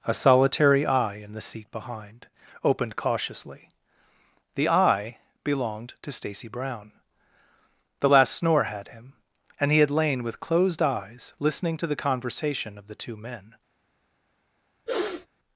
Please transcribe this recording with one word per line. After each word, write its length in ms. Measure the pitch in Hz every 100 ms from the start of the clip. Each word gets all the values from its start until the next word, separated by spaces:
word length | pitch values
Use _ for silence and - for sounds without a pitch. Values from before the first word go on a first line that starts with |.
A 100 | -
solitary 680 | 113 143 131 135 - 147 139
eye 340 | 156 131 110 101
in 160 | 104
the 80 | 107
seat 300 | - 113 107
behind, 540 | 113 113 110 104 113 - _ - -
opened 320 | 156 135 117
cautiously. 720 | - 135 117 - - 143 135 - _ _ _ _ _ _ _ _
The 120 | - 143
eye 500 | 170 180 104 107 - _ _
belonged 500 | - 139 117 107 120 -
to 100 | -
Stacy 360 | - 107 101 113
Brown. 460 | 117 135 117 104 _ _ _ _ _ _ _ _ _ _ _
The 100 | 139
last 260 | 139 127
snore 300 | - 170 156
had 240 | 104 101 101
him, 240 | 113 123 _ _ _ _ -
and 120 | 143
he 80 | 151
had 100 | 147
lain 340 | 147 156 131
with 160 | 117 -
closed 420 | - 170 190 165
eyes 520 | 151 113 98 123 - _
listening 380 | 147 - 170 160
to 100 | 160
the 100 | 147
conversation 800 | 143 127 120 - 151 139 107 101
of 100 | 101
the 80 | 107
two 220 | - 107
men. 380 | 113 117 98 - _ _ _ _ _ _ _ _ _ _ _ _ 440 494 403 359 - _ _